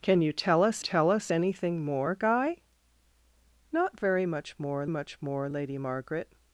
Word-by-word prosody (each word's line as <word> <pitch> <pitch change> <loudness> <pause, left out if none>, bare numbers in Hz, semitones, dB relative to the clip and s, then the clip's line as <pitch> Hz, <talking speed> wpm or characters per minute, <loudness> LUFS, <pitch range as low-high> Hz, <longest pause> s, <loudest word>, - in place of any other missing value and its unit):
Can 190 -4 +5
you 155 -2 +2
tell 170 +1 +4
us 215 +1 +2
tell 170 -4 +3
us 205 -2 +1
anything 175 -1 0
more, 140 +3 -1
Guy?" 245 - +1 1.1
"Not 355 +3 0
very 185 -2 +2
much 155 -4 -5
more 140 0 -3
much 150 -4 -5
more, 140 0 -3
Lady 140 -1 -5
Margaret. 135 +5 -6
170 Hz, 155 wpm, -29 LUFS, 145-195 Hz, 1.1 s, Can